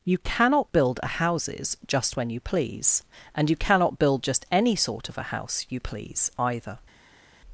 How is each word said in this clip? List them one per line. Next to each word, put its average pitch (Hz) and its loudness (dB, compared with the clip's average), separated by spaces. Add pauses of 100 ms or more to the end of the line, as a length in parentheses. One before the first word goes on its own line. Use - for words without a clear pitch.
You 180 2
cannot 262 2
build 127 4
a - -6
houses - -4 (100)
just - -2
when 120 -2
you 117 -6
please, 113 0 (300)
and 151 2
you 160 4
cannot 185 2
build 139 4
just - -2
any 214 4
sort 110 -4
of - -10
a 127 -8
house - -6
you 123 -6
please - -6
either. 120 -4 (760)